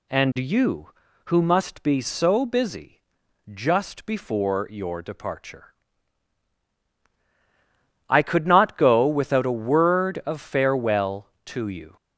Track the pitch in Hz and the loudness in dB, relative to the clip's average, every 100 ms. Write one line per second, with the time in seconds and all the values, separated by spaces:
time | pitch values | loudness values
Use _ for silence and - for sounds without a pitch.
0 | _ 135 135 127 131 220 247 80 78 _ | _ 0 0 0 -2 0 0 -2 -12 _
1 | _ _ - 175 170 180 - - 147 139 | _ _ -2 0 2 0 0 -6 -2 -2
2 | 120 - 170 214 254 240 233 95 76 _ | -4 -2 0 0 0 -2 -4 -8 -18 _
3 | _ _ _ _ - 98 127 180 196 - | _ _ _ _ -20 -4 0 0 0 -12
4 | - 220 - 107 98 95 104 104 90 87 | -8 -8 -2 0 0 0 -4 -6 -6 -6
5 | 85 95 101 80 - - - _ _ _ | -8 -8 -8 -8 -14 -20 -20 _ _ _
6 | _ _ _ _ _ _ _ _ _ _ | _ _ _ _ _ _ _ _ _ _
7 | _ _ _ _ _ _ _ _ _ _ | _ _ _ _ _ _ _ _ _ _
8 | _ 139 151 170 156 180 208 - 139 117 | _ 2 4 -2 4 4 4 2 4 6
9 | 139 147 135 135 127 120 110 151 170 185 | 2 0 0 0 0 -4 0 2 4 2
10 | 185 185 - 156 - 139 135 135 117 104 | -2 -6 -8 -10 -4 0 0 0 0 0
11 | 98 98 - _ - 131 107 90 80 - | 0 -6 -14 _ -12 -6 -6 -8 -14 -20
12 | _ | _